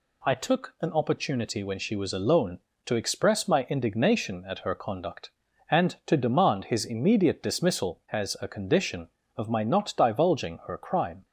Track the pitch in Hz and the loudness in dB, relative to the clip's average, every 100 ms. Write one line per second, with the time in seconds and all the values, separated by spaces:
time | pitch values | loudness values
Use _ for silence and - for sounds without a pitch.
0 | _ _ 143 127 - 262 - _ 165 156 | _ _ -2 -2 0 -2 -2 _ -2 0
1 | 151 147 - 131 110 107 98 95 - 104 | 0 -2 0 -2 -2 -4 -4 -4 -4 -4
2 | 98 95 101 165 101 87 _ _ - 117 | -2 -2 2 2 2 -8 _ _ -2 -2
3 | - - 190 208 - 151 127 139 120 101 | -2 0 2 2 2 0 2 -2 0 2
4 | 156 233 - 92 95 95 98 90 - 92 | 2 2 -2 -10 -8 -6 -6 -4 -6 -6
5 | 87 - - _ _ _ _ 156 180 - | -8 -10 -20 _ _ _ _ 2 2 -2
6 | - 156 117 131 185 101 - 113 - 113 | 0 2 4 4 4 2 -2 -2 -2 0
7 | 156 233 160 - 107 - 175 - 92 - | 4 6 4 2 -4 0 0 0 -4 -6
8 | _ 107 101 - 101 107 98 160 - 90 | _ -4 -4 -6 -8 -8 0 2 0 -8
9 | 85 _ _ - 107 113 107 185 208 - | -12 _ _ -8 -4 -2 2 0 0 2
10 | 127 107 175 147 85 85 - 87 - 185 | 2 4 2 2 -2 -8 -10 -12 -4 -2
11 | 101 95 _ | -2 -8 _